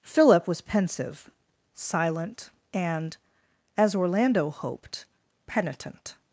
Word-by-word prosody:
Philip 245 - +6
was 175 -2 -2
pensive, 195 -5 -3 0.5
silent, 165 +6 -3 0.2
and, 165 -4 -3 0.6
as 210 -1 +4
Orlando 190 - +2
hoped, 150 - -9 0.4
penitent. - - -5
180 Hz, 85 wpm, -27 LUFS, 165-210 Hz, 0.6 s, Philip